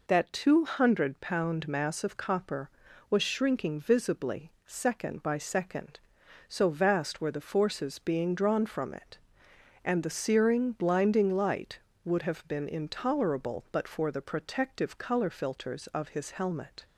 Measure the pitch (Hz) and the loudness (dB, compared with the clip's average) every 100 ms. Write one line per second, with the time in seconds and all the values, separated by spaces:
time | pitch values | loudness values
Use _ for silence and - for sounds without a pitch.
0 | - 180 - - 285 311 311 - 247 202 | 4 2 2 0 6 6 4 2 4 4
1 | 139 139 - 170 165 160 147 143 147 - | 2 -2 -4 -2 0 -2 -2 -2 -2 -2
2 | 202 - - 185 - 139 135 _ - - | -6 -6 -2 -2 -2 -8 -8 _ -20 -20
3 | _ 208 - - 269 254 165 151 147 240 | _ 0 0 0 2 2 0 -4 2 4
4 | - 160 131 117 156 _ _ - 247 - | 4 -2 -2 -4 -10 _ _ -4 -2 -2
5 | 156 - 156 147 - 185 185 - - - | -8 -6 -4 -4 -2 -4 -4 -10 -10 -20
6 | _ _ _ - - - 190 147 190 190 | _ _ _ -20 -16 0 2 4 4 4
7 | 143 - 156 147 - 202 208 - 139 - | 0 -4 -4 -4 -2 2 2 0 -8 -4
8 | - 165 175 180 202 220 220 - 127 - | -2 0 0 2 2 2 0 -2 -6 -8
9 | - - _ _ - - - _ - 180 | -16 -20 _ _ -20 -20 -20 _ -2 0
10 | 160 - - 220 226 240 247 220 175 180 | -2 -4 2 4 4 2 0 0 2 4
11 | 202 214 196 185 196 127 - - _ _ | 4 4 4 2 0 -2 -6 -16 _ _
12 | 170 175 165 160 - 147 147 160 151 - | -2 -2 -2 -6 -6 -6 -4 -6 -6 -4
13 | 247 294 196 139 123 110 - 156 - - | -2 0 0 0 -2 -6 -4 -4 -4 -4
14 | 156 139 - 156 - - 262 - 151 - | -2 -2 -6 -8 -4 -4 -4 -2 -6 -4
15 | - 247 185 - 135 131 131 131 - 151 | -2 0 0 -2 -6 -6 -8 -10 -8 -8
16 | 151 151 139 - 185 160 - - - | -6 -8 -8 -6 -4 -4 -8 -18 -20